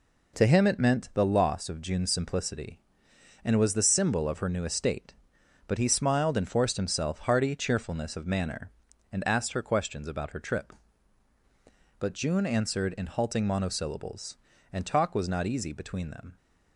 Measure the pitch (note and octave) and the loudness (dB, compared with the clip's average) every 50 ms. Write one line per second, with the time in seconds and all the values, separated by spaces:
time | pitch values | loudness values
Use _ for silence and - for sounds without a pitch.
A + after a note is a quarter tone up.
0 | _ _ _ _ _ _ _ - A2 A2+ D#3 F#3+ G3 G3+ - - B2 B2 B2+ B2+ | _ _ _ _ _ _ _ 4 6 8 8 8 6 4 4 4 4 4 4 2
1 | - - - G#2 G2+ G2 G2+ G2+ F#2 D#2 D2 E2 - - E2+ D#2 D#2+ F2+ F#2 F2+ | -2 -2 0 2 2 4 4 4 4 4 0 -4 -8 -8 -8 -8 -4 -2 0 0
2 | F#2 F2+ - E2+ E2+ - - F2+ - - D#2+ D2+ - - - _ _ _ _ _ | 0 0 -2 -2 -4 -2 -2 -2 -2 -4 -8 -8 -10 -12 -14 _ _ _ _ _
3 | _ _ _ _ - - - - - A#2 A2+ A2 A2 G#2 G2 G#2+ G#2 - - F3+ | _ _ _ _ -20 -20 -20 -6 0 2 6 6 6 4 4 2 2 2 2 4
4 | G3 E3+ G#2+ E2+ D2+ D2+ D#2 - G2+ F#2 F2 F2+ E2+ E2 - - - B2+ E2 - | 2 2 2 2 0 -2 -2 -2 -2 -2 -2 -2 -2 -4 -4 -2 -2 -2 -2 -2
5 | _ - - - _ _ _ _ _ _ _ _ _ - G2+ A2 B2 A#2+ - - | _ -18 -20 -20 _ _ _ _ _ _ _ _ _ -4 0 0 2 0 2 2
6 | C#3+ C#3 C#3 C#3 D3+ D#3+ C#3+ A2 F2+ - - A#2 B2 B2 - - F#2+ E2+ - - | 2 2 2 2 2 2 0 0 -2 0 2 0 2 2 0 -4 -2 -2 -2 -2
7 | D#2+ D2+ D#2 - - - A#2+ B2+ C3 C3+ C#3 C#3 - - B2 A2 - - E2+ D#2 | -2 -2 -4 -4 0 0 2 2 2 0 -2 -4 0 0 0 0 0 -4 -6 -6
8 | D#2 D#2+ - E2 D#2 F2 F#2+ F#2+ F2 D#2 - - - - - _ _ _ - _ | -6 -6 -8 -6 -2 -2 0 0 0 -2 -4 -8 -12 -16 -18 _ _ _ -20 _
9 | _ _ - F#2+ - - G#2+ A#2+ A#2+ - - B2+ - - A2+ G#2 - - - D2+ | _ _ -6 -4 0 0 0 0 0 -2 -6 -6 -2 0 0 0 0 -2 -10 -8
10 | C#2+ D#2+ D2+ D#2 D2 - - F2+ - - B2 G#2 - _ - - _ _ _ _ | -8 -6 -6 -6 -6 -6 -8 -10 -4 -4 -4 -4 -4 _ -20 -20 _ _ _ _
11 | _ _ _ _ _ _ _ _ _ _ _ _ _ - _ _ _ _ _ _ | _ _ _ _ _ _ _ _ _ _ _ _ _ -20 _ _ _ _ _ _
12 | - G2+ F#2 - C3 D3 F3 G3 G3+ E3 A#2 A2 G#2+ - - G2 F#2+ F#2+ F2+ - | -4 -4 -2 -2 -2 0 2 2 2 2 2 0 0 0 0 0 0 0 -2 -4
13 | F#2 F2+ - - A#2 A#2 - A2+ G#2+ G2+ G2 G2 F#2+ F#2 - - - D2+ D2 - | -8 -4 -2 -2 -2 0 0 0 2 2 2 2 0 -2 -2 -4 -4 -4 -6 -6
14 | - - - - - - - _ _ _ _ _ _ _ - F#2+ F#2 - - D3 | -10 -10 -12 -12 -14 -16 -16 _ _ _ _ _ _ _ -6 -6 -4 0 0 0
15 | E3 - - G#2 F2+ F2 F#2 F2 F2 G2+ B2+ C3+ G2 D#2+ D2+ D2 D#2 - - F#2 | 0 2 0 -2 -2 0 -2 -2 -2 -2 -2 -4 -6 -6 -8 -10 -10 -8 -6 -6
16 | F2 D2+ - - - E2+ F2 _ _ _ _ _ _ _ _ | -6 -6 -8 -12 -14 -16 -20 _ _ _ _ _ _ _ _